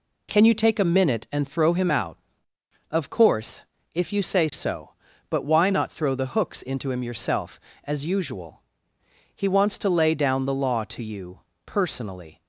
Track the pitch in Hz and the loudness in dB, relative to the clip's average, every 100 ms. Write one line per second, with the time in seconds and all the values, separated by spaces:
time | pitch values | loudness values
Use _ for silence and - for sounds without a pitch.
0 | _ _ - 208 226 220 226 220 180 175 | _ _ -2 4 4 6 2 2 2 4
1 | 170 117 - 147 139 - 160 175 180 139 | 4 0 -2 -4 -2 2 2 2 0 0
2 | 85 - _ _ _ _ _ _ _ 165 | -2 -10 _ _ _ _ _ _ _ -4
3 | - - 220 110 110 - _ _ _ 170 | -2 4 4 4 -4 -16 _ _ _ -4
4 | 175 202 190 196 160 - 117 85 76 _ | -2 -2 0 0 0 -2 -6 -6 -12 _
5 | _ _ _ 151 139 160 190 185 139 - | _ _ _ -4 2 2 4 0 -2 -2
6 | 143 131 131 220 175 - - 135 139 127 | -2 0 -2 -2 -2 -6 -6 -4 -4 -4
7 | 120 120 - 117 90 - - - - 147 | -4 -6 -2 -2 -2 -14 -20 -16 -6 -6
8 | 151 196 151 104 82 - _ _ _ _ | -2 -2 -2 -8 -10 -16 _ _ _ _
9 | _ _ _ _ 196 190 208 - 202 175 | _ _ _ _ 0 2 2 0 0 2
10 | 160 156 139 131 135 135 135 120 107 - | 2 2 0 0 -2 -2 0 0 -4 -8
11 | 107 104 90 90 _ _ - 208 180 - | -8 -8 -10 -14 _ _ -6 -2 -2 -4
12 | 107 92 82 - | -8 -8 -14 -18